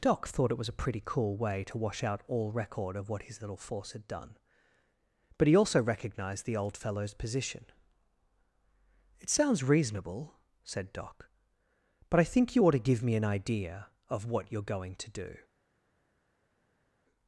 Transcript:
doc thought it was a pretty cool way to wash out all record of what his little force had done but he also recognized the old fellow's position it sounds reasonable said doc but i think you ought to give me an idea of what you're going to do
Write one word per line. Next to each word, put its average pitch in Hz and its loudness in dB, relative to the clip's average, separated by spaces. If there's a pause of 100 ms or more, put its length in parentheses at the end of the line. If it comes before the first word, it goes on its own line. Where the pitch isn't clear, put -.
doc - 2
thought 123 2
it 123 0
was 117 -4
a - -8
pretty 110 -2
cool 104 0
way 101 -2
to - -8
wash 107 -4
out 101 -2
all 110 -2
record 101 -4
of 101 -8
what 104 -6
his - -16
little 101 -10
force - -8
had 107 -14
done 95 -12 (960)
but 156 4
he 151 8
also 196 4
recognized 104 -4
the 113 -2
old 101 -4
fellow's 104 -4
position - -6 (1500)
it - -10
sounds 269 4
reasonable 127 2 (280)
said - -8
doc - -14 (800)
but 170 4
i 170 8
think 247 4
you 233 8
ought 160 8
to 113 0
give 123 4
me 117 2
an 110 2
idea 101 -2 (200)
of 110 -4
what 117 -2
you're 104 -4
going 92 -6
to - -12
do - -10 (1900)